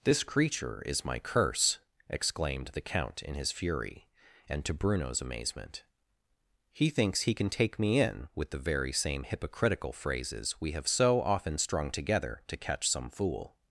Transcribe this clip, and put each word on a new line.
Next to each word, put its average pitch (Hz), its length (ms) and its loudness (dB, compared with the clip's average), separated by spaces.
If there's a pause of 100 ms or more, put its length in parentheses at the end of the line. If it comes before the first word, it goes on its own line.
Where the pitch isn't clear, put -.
This 135 200 4
creature 95 600 0
is - 220 -2
my 64 140 -2
curse!" - 580 2 (320)
exclaimed 67 600 -2
the - 120 -6
count - 400 -2
in 71 140 -6
his 69 160 -2
fury, 67 560 -4 (420)
and 73 160 -4
to - 80 0
Bruno's 78 480 2
amazement." 58 640 -8 (880)
He 156 180 2
thinks 104 320 2
he 113 120 4
can 101 160 2
take - 280 2
me 110 220 4
in 65 340 0
with 71 160 -2
the 73 80 -6
very 67 340 0
same 69 320 -2
hypocritical - 680 -2
phrases 64 680 -4
we 80 120 -2
have 73 160 -4
so 123 340 4
often 87 360 0
strung 76 340 0
together 71 560 -2
to - 100 -6
catch - 320 -2
some 64 200 -2
fool." 76 480 -2 (120)